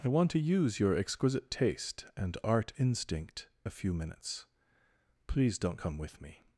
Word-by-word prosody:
"I - - +1
want 165 +6 +5
to 160 - +3
use 155 - +3
your 100 -3 +4
exquisite 130 +7 0
taste - - 0
and 90 -3 -3
art 115 0 +2
instinct 115 - -1
a - - -5
few 95 -2 -3
minutes. 80 -1 -6 0.8
Please 125 -9 +2
don't 90 -1 -2
come 80 -4 -5
with 75 - -10
me. - - -17
110 Hz, 165 wpm, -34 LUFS, 90-135 Hz, 0.8 s, want